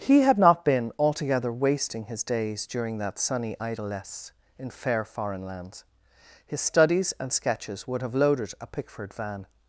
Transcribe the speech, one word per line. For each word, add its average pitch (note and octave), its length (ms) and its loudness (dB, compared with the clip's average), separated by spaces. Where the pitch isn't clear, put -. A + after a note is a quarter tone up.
He C#4 180 8
had C4 180 6
not E3+ 260 8
been B2 320 2
altogether C3+ 560 0
wasting C3 520 -2
his A2+ 180 -10
days A2 420 -4
during A2+ 320 -6
that G2+ 220 -6
sunny A#2+ 400 -4
idlesse G#2+ 720 -8
in C3 120 -10
fair A2+ 340 -2
foreign G2+ 400 -6
lands. F#2 400 -12
His D3 160 -8
studies E3+ 580 2
and B2+ 140 -6
sketches - 520 -6
would B2+ 140 -6
have A#2+ 140 -6
loaded C3+ 480 2
a - 40 -12
Pickford - 460 -10
van. G#2 340 -8